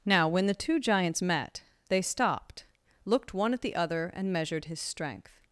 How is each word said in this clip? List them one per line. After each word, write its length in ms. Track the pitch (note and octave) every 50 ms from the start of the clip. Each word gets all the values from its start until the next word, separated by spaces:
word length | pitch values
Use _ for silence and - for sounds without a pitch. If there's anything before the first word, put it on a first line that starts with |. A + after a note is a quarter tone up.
| _
"Now, 220 | G3+ G3 F3 D#3+
when 200 | D#3+ E3 F#3 F#3+
the 60 | G3+ G3+
two 260 | - - - D#4+ D#4+
giants 440 | B3 A#3 G#3 F#3+ F3+ E3+ D#3+ -
met, 420 | F3+ F3+ E3+ D3 - - _ - - _ _ _ _ _
they 120 | F#3+ F#3
stopped, 640 | - - - - B3+ G3 C#3+ - - - - - - _ _ _ _ _ _ _ _
looked 280 | G3 A3 C4+ - - -
one 200 | F#3 G#3 A#3 B3+
at 80 | A#3+
the 140 | - A#3+ -
other 360 | - E3+ D#3 E3 E3 E3 F3+ -
and 180 | - F#3+ F#3+
measured 340 | F#3 E3 D#3+ D#3 E3 D#3 D3
his 140 | D#3 D#3+ D#3
strength. 600 | - - - - E3 C#3+ A2 F#2+ - - - _ _ _